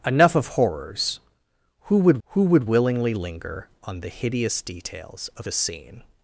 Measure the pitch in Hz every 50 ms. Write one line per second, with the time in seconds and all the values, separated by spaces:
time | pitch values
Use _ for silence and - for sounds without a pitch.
0 | - 127 131 143 170 165 - 160 127 - - - 123 101 78 71 67 78 - -
1 | - - - - _ _ _ _ _ _ _ _ _ _ _ _ _ - 202 208
2 | 180 180 147 117 - _ - 196 202 180 175 151 117 110 113 117 123 127 123 120
3 | 120 117 113 101 87 87 82 82 82 82 82 92 - _ _ _ - - 95 90
4 | 85 87 - - - 117 127 123 117 107 - - - 92 90 90 - - 90 85
5 | 82 - - - - - _ - 110 101 - - - - 85 73 65 - 98 123
6 | - _ _ _